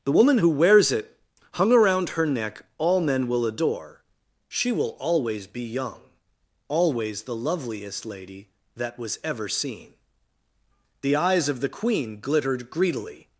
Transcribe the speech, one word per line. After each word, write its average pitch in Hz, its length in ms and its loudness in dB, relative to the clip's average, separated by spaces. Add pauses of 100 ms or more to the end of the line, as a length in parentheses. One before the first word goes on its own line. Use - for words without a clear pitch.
The 139 80 0
woman 233 300 6
who 170 140 4
wears 170 420 4
it - 260 -6 (340)
hung 208 200 2
around 190 380 4
her 160 160 0
neck 117 380 -2 (140)
all 180 220 2
men 135 280 0
will 120 180 0
adore. 110 560 -4 (460)
She - 240 -2
will 139 280 0
always 120 480 0
be 123 140 -8
young, 120 400 -6 (680)
always 123 540 0
the 120 140 -6
loveliest 117 680 -6
lady 98 440 -12 (280)
that 120 220 -6
was 113 260 -6
ever 113 240 -4
seen." - 460 -8 (1080)
The 139 140 2
eyes 170 320 2
of 131 140 -2
the 135 80 -2
Queen 135 500 -2
glittered 127 500 -2
greedily. 143 680 -2